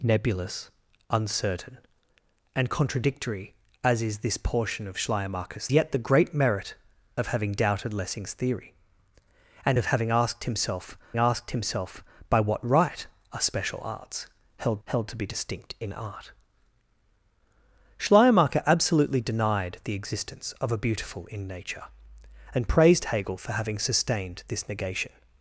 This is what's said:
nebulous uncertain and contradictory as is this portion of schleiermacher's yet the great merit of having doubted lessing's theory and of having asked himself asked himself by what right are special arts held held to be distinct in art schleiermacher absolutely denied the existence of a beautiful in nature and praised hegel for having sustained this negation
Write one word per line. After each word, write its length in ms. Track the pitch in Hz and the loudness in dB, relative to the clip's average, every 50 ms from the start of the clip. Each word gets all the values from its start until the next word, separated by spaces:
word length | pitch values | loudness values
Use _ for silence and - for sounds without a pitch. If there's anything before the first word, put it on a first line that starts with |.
| - | 4
nebulous 680 | 117 110 104 - 123 101 92 90 - - - - - _ _ _ _ _ _ _ _ | 4 2 4 2 0 -2 -2 -4 -6 -8 -12 -12 -16 _ _ _ _ _ _ _ _
uncertain 640 | - 110 110 104 - - - 101 90 87 - - 123 - _ _ _ _ _ _ _ _ _ _ _ _ _ _ _ | 0 0 0 -2 -2 -2 -2 -2 -2 -4 -8 -14 -18 -20 _ _ _ _ _ _ _ _ _ _ _ _ _ _ _
and 160 | 135 131 - | -2 -2 0
contradictory 800 | - - 147 127 - 131 113 139 131 - - 127 107 95 98 - _ _ _ _ _ _ - | 0 0 0 0 0 0 0 0 -2 -2 -8 -6 -6 -8 -10 -14 _ _ _ _ _ _ 2
as 180 | 127 120 113 | 2 2 2
is 180 | 117 110 104 104 | 0 -2 -4 -2
this 180 | - 117 - | -2 -4 -4
portion 500 | - - - - 120 113 - - - 107 | -2 -2 0 0 0 -2 -2 -6 -8 -8
of 100 | 98 92 | -10 -6
schleiermacher's 720 | - - - 113 101 98 95 95 92 90 - - 107 - - | -6 -2 -2 -2 -2 -2 -4 -6 -6 -8 -8 -10 -10 -4 2
yet 220 | 131 147 - - | 2 2 4 2
the 60 | - 127 | -2 -4
great 360 | 113 - 135 147 175 - - | 2 4 6 6 6 4 2
merit 400 | 147 139 123 104 98 - - - _ _ _ _ _ _ _ _ | 2 2 2 2 0 -4 -10 -16 _ _ _ _ _ _ _ _
of 120 | - 120 - | -6 -4 -2
having 240 | - 113 107 101 | -2 -2 0 -2
doubted 400 | 101 - 113 104 104 95 - 113 | 0 2 2 2 2 0 -2 -6
lessing's 400 | 107 101 92 - - 113 98 - | -4 -4 -6 -6 -8 -8 -10 -10
theory 420 | - - 127 127 120 95 - - _ _ _ _ _ _ _ _ _ - _ _ _ _ _ _ _ - - | -6 -4 -2 -2 -2 -4 -6 -16 _ _ _ _ _ _ _ _ _ -20 _ _ _ _ _ _ _ -4 0
and 140 | 139 131 | 2 2
of 80 | 120 110 | 2 2
having 240 | - - 113 113 113 | 2 0 0 2 2
asked 360 | 117 117 120 120 - - - | 2 2 2 2 -2 -4 -4
himself 520 | - 113 - - - 98 90 - - - - - - - | -4 -2 -2 -2 -4 -4 -6 -8 -12 -20 -20 -18 -6 0
asked 360 | 117 117 120 117 - - - | 2 2 2 2 0 -4 -6
himself 520 | - 123 107 - - 107 92 - - - - - - - - _ | -6 -4 -4 -4 -4 -4 -6 -6 -10 -20 -20 -20 -20 -20 -2 _
by 120 | 120 113 | 2 2
what 260 | 107 104 104 - - | 4 2 -2 -2 0
right 400 | 120 131 156 175 143 - - - - _ _ _ _ | 2 4 4 2 2 -2 -10 -14 -16 _ _ _ _
are 80 | - 117 | -6 -4
special 400 | - - - 101 92 - - - - | -4 -2 -2 -4 -4 -4 -6 -6 -8
arts 420 | 107 107 101 - _ - - - - _ _ _ _ _ | -8 -8 -10 -12 _ -12 -12 -12 -14 _ _ _ _ _
held 260 | - - 120 110 104 - | -2 -2 -2 -2 -2 -4
held 240 | - - 120 110 - | -4 -2 -2 -2 -4
to 80 | - | -6
be 100 | 110 107 | -6 -6
distinct 480 | - - - - - 101 82 - _ - _ | -6 -6 -8 -6 -8 -8 -10 -10 _ -12 _
in 140 | 117 101 - | -8 -8 -8
art 400 | - 117 104 - - - - - _ _ _ _ _ _ _ _ _ _ _ _ _ _ _ _ _ _ _ _ _ _ _ _ _ _ _ _ _ _ _ - | -8 -10 -10 -10 -12 -16 -18 -20 _ _ _ _ _ _ _ _ _ _ _ _ _ _ _ _ _ _ _ _ _ _ _ _ _ _ _ _ _ _ _ -12
schleiermacher 680 | - - - 202 208 240 254 233 185 156 135 - 156 - | -8 2 8 8 10 10 10 8 6 6 6 2 0 4
absolutely 560 | 147 165 165 - - 170 151 143 - 135 131 | 4 4 4 4 2 4 4 4 4 2 0
denied 560 | 113 - 110 113 110 107 107 101 92 90 - - _ | 0 0 0 2 2 2 2 0 0 -4 -8 -8 _
the 100 | - 104 | -4 -4
existence 580 | 101 101 - 113 104 - - - - - - - - | -4 -4 -6 -6 -6 -6 -8 -12 -12 -12 -14 -6 -6
of 100 | - 117 | -4 -2
a 80 | 117 104 | -2 -2
beautiful 460 | 120 117 110 98 - - - 98 85 - | 0 -2 -2 -2 -4 -10 -10 -12 -12 -10
in 200 | 107 104 98 92 | -10 -10 -8 -8
nature 360 | 92 90 - - - - - - - - - - - - - - - - - - - | -10 -10 -10 -12 -12 -12 -14 -18 -20 -20 -20 -20 -20 -20 -20 -20 -20 -20 -20 -4 -2
and 140 | 131 113 - | -2 0 4
praised 380 | - 165 160 170 175 160 - | 6 8 8 8 8 6 2
hegel 320 | - - 107 95 - 92 90 | -2 -2 -2 -2 -4 -6 -6
for 140 | - - | -6 -6
having 260 | 104 113 110 113 107 104 | -4 -4 -2 -4 -4 -4
sustained 680 | - - 113 - - - 120 104 95 90 87 - - - | -2 -2 -2 0 0 0 -2 -2 -2 -6 -10 -12 -8 -8
this 200 | 110 - - - | -8 -6 -6 -8
negation 440 | 104 90 101 92 92 - - - _ _ _ _ _ _ | -6 -6 -4 -6 -4 -6 -8 -8 _ _ _ _ _ _